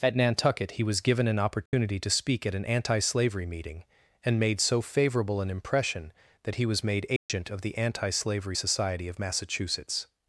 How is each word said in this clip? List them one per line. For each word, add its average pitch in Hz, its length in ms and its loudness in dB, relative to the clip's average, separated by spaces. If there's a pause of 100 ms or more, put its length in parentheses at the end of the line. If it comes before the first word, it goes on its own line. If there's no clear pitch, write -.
At 127 120 2
Nantucket 120 560 2
he - 120 -2
was 107 160 0
given 120 280 4
an 110 100 2
opportunity 104 600 0
to 101 100 -4
speak - 380 0
at 95 80 0
an 98 100 -2
anti 117 360 0
slavery 101 460 0
meeting, 82 380 -8 (400)
and 117 160 2
made 110 220 2
so 120 180 4
favorable 113 600 2
an 95 80 -2
impression 92 640 -2 (300)
that 107 120 -4
he 123 100 0
was 110 200 0
made 101 240 0
agent 101 400 -4
of 98 140 -8
the 110 160 -4
Anti 113 320 -2
Slavery 98 460 -4
Society 92 520 -2
of 87 140 -8
Massachusetts. - 880 -4 (200)